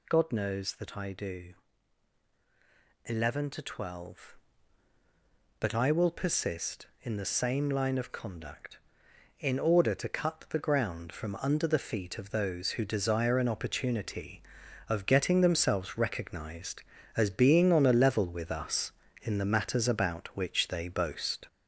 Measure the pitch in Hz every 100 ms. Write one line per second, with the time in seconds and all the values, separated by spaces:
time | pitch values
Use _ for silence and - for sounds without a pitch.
0 | - 160 165 110 101 98 95 - 104 104
1 | 98 95 98 92 87 - _ _ _ _
2 | _ _ _ _ _ _ _ _ _ _
3 | - 113 117 135 147 - - - 95 90
4 | 90 92 - - _ _ _ _ _ _
5 | _ _ _ _ _ _ 110 110 131 160
6 | 175 - 131 - 101 85 - - - _
7 | 120 104 95 - 123 135 143 135 135 131
8 | 123 - 110 85 76 - - - _ _
9 | _ - _ _ 143 131 151 175 131 98
10 | - - - - - 151 - 143 104 82
11 | 85 - 107 101 139 151 160 151 - 107
12 | 90 - 98 110 101 87 92 - 104 107
13 | 104 110 120 127 123 110 110 - 127 113
14 | - - 76 - - - - - - 107
15 | - 139 - 180 180 165 - 101 92 -
16 | 110 - 98 85 78 82 85 - - -
17 | - - 104 95 127 165 180 165 135 120
18 | 131 - 90 87 80 - - - - _
19 | _ - - 101 98 107 - 127 113 107
20 | 95 85 - - 92 - - 87 87 92
21 | 82 - - - - _